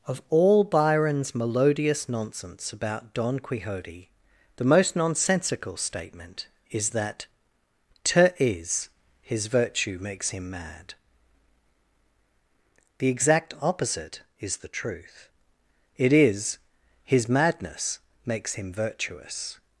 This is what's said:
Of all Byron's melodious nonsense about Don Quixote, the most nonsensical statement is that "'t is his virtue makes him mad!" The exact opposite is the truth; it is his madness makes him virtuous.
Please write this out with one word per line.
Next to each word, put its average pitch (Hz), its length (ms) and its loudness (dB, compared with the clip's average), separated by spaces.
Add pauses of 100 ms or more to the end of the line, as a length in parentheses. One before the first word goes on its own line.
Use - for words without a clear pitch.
Of 131 220 -8
all 196 340 6
Byron's 156 720 2
melodious 143 720 2
nonsense 110 640 -8
about 107 400 -8
Don 123 260 -2
Quixote, 95 680 -10 (460)
the - 100 -6
most 170 300 6
nonsensical 165 800 -2
statement 87 720 -10 (240)
is 107 180 -2
that 104 380 -4 (760)
"'t 180 260 6 (100)
is 92 500 -2 (320)
his 110 260 -6
virtue 110 540 0
makes 98 300 -6
him 92 180 -8
mad!" 82 460 -12 (2000)
The 131 100 0
exact 135 540 2
opposite 139 600 -4 (180)
is 95 180 -6
the - 100 -18
truth; - 600 -12 (680)
it 127 140 4
is 117 460 4 (460)
his 117 260 2
madness 135 680 0 (260)
makes 113 300 -6
him 95 180 -8
virtuous. - 880 -8 (200)